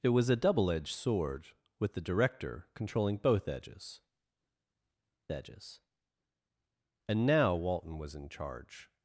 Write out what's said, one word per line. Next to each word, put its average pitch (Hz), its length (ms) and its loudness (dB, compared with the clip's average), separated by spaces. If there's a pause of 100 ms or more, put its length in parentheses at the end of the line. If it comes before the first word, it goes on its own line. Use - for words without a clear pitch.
It 131 60 4
was 120 220 4
a 123 40 6
double 120 360 4
edged 80 240 -2
sword 78 540 -2 (300)
with 104 140 0
the - 80 -6
director 87 760 -2
controlling 104 440 -2
both 110 320 2
edges - 500 -12 (1300)
edges. - 460 -12 (1300)
And 110 180 2
now 135 300 4
Walton 85 420 -2
was 76 180 -8
in 71 140 -10
charge. - 640 -12 (140)